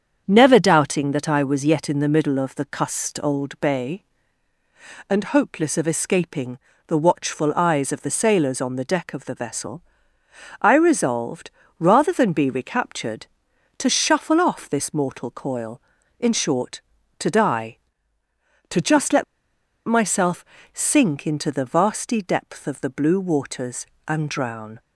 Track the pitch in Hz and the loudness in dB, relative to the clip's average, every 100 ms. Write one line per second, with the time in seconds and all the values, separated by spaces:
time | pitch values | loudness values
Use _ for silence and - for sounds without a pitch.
0 | _ _ - 202 262 247 190 160 139 - | _ _ 4 8 10 8 8 4 4 -2
1 | 143 143 165 147 135 143 147 151 - 143 | -2 -2 0 0 0 0 2 0 0 -2
2 | 147 156 151 135 135 - 135 - 151 - | 2 2 2 -2 -4 -6 -8 -6 -6 -4
3 | - - 151 143 143 - 151 135 123 185 | -8 -4 -4 -4 -6 -4 -2 -2 -6 -10
4 | _ _ _ _ _ _ _ _ - - | _ _ _ _ _ _ _ _ -20 -20
5 | - 202 - 285 233 - 151 - 156 156 | -4 -4 2 0 0 -4 -2 0 -2 -2
6 | - 185 170 - 127 123 _ _ _ 160 | 0 -2 -2 -6 -8 -12 _ _ _ 2
7 | 165 - - - 151 156 175 147 135 135 | 2 2 -6 -2 -2 2 2 0 -2 -6
8 | 143 - 226 202 139 127 127 127 131 180 | -6 -2 2 2 0 -2 -6 -6 -2 -4
9 | - 143 - 123 117 - - 156 _ _ | -4 -12 -10 -10 -10 -10 -12 -14 _ _
10 | _ _ _ - - - 196 277 339 247 | _ _ _ -20 -20 0 4 6 4 2
11 | 139 120 120 - - _ _ _ 170 240 | 0 -2 -4 -10 -18 _ _ _ 4 6
12 | 302 339 233 165 139 127 - 247 - - | 4 2 2 2 0 -2 -4 -6 -6 -8
13 | 120 110 - _ _ _ _ _ 262 - | -8 -8 -14 _ _ _ _ _ -2 0
14 | - 302 - 320 339 - - 143 - 156 | 2 0 2 2 2 -2 -6 -4 -4 -4
15 | 135 - 123 - 143 127 110 120 _ _ | -4 -4 -12 -8 -6 -6 -8 -12 _ _
16 | _ _ 240 220 - 127 123 - _ _ | _ _ -2 0 0 -2 -4 -12 _ _
17 | _ _ 180 214 196 117 113 - _ _ | _ _ -2 0 0 -2 -6 -16 _ _
18 | _ _ _ _ _ _ _ 180 - 302 | _ _ _ _ _ _ _ -4 2 2
19 | - 285 - _ _ _ _ _ - 226 | 4 0 -2 _ _ _ _ _ -2 0
20 | 202 - 180 170 _ - - - - 302 | 0 0 0 -2 _ -20 -20 -8 0 2
21 | 220 143 - 147 151 147 127 165 202 - | 2 0 -4 -4 -4 -4 -2 2 2 -2
22 | - 226 180 165 _ - - 139 139 139 | -4 -6 -2 -4 _ -12 -10 -8 -8 -2
23 | 147 190 185 147 - - 123 120 - _ | 0 0 0 -2 -2 -10 -10 -10 -16 _
24 | - 156 147 143 123 113 107 110 _ | -6 -4 -4 -4 -6 -6 -14 -18 _